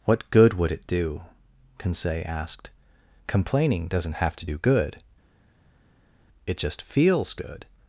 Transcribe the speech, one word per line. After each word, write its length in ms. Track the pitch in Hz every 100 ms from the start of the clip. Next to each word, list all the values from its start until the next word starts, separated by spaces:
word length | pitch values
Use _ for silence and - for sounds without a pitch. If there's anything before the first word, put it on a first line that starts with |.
"What 240 | - 113 -
good 240 | 110 113
would 160 | 90 85
it 160 | 80 -
do?" 380 | 87 82 73 - _ _ _ - -
Conseil 460 | 95 85 87 80
asked. 460 | 82 80 80 - - _ _ _ _ _ -
"Complaining 600 | 101 - 135 156 90 85
doesn't 300 | 92 82 76
have 180 | 82 -
to 100 |
do 140 | 82 76
good, 440 | 123 131 76 - _ _ _ _ _ _ _ _ _ _ _ _ _ _ -
it 100 | 90
just 260 | 78 -
feels 520 | - - 175 175 -
good! 320 | - - 73 - _